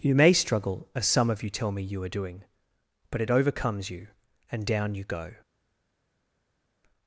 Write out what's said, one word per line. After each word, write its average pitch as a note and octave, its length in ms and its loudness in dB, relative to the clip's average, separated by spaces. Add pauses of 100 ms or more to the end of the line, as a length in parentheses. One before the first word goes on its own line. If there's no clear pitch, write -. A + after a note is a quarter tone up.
You C#3 120 4
may D#3 180 8
struggle, G2 600 -2
as A#2 120 -2
some A#2 220 4
of A2+ 140 -2
you G#2 80 -6
tell A2 200 -4
me G2 120 -6
you G2 180 -6
are F#2 80 -6
doing, F#2+ 340 -8 (680)
but A2+ 100 -2
it A2 80 -2
overcomes A#2+ 640 0
you, F2+ 160 -12 (440)
and G#2+ 140 -4
down G#2 300 -2
you G2 80 -8
go. E2 320 -8 (1700)